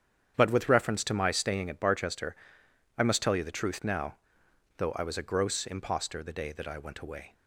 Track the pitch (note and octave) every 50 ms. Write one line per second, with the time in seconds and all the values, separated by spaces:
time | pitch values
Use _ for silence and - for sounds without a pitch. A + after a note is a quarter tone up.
0 | _ _ _ _ _ _ _ - A#2+ G#2+ A#2 B2 - - C3 A#2 - - G#2+ G2+
1 | - - A2 G2+ F#2+ F2+ F2 - - A2 G2 G2 F#2 F2 E2 - - G2 G2 -
2 | - E2+ - - - - - - - - - - _ _ _ _ _ _ _ -
3 | A#2+ A#2 G#2 - - A#2+ G2 F#2 D#2+ - - - - G2 F#2 - - G#2+ G2 E2
4 | C#2+ D2+ - _ _ _ _ _ _ _ _ _ _ _ _ - F#2+ E2 - -
5 | F2 E2 D#2+ F2+ E2+ - G2 F#2 G2 G2 - - - - F#2 F#2+ - - F#2 E2
6 | - - - E2 D#2 E2+ E2 E2 D#2 D2 D2+ - E2 C#2+ D2 D2+ C#2+ D2+ D2 -
7 | - D2+ D#2 C#2 - - _ _ _